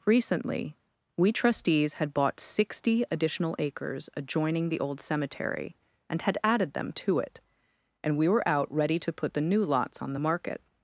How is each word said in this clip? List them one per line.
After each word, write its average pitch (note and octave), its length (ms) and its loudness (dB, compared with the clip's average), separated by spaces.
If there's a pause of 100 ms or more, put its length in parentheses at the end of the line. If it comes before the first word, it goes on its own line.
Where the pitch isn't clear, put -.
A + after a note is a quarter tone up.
Recently G3 680 2 (400)
we F#3 160 6
trustees D#3+ 600 2
had D3 200 -2
bought C#3 260 0
sixty - 720 0
additional D#3+ 480 -2
acres C#3 560 -6
adjoining D#3+ 540 -2
the D#3+ 100 -2
old C#3 200 -4
cemetery - 760 -4 (340)
and E3+ 140 -4
had F#3+ 200 0
added G#3+ 300 0
them - 200 -4
to E3+ 260 0
it, - 200 -6 (640)
and D3+ 140 0
we D#3 100 4
were G#3+ 200 2
out D3 260 2
ready D3+ 240 2
to E3 160 -2
put - 220 -4
the D3 60 2
new F#3+ 220 2
lots C#3+ 380 0
on C3+ 120 -4
the C3+ 60 -4
market. D#3 440 -2 (220)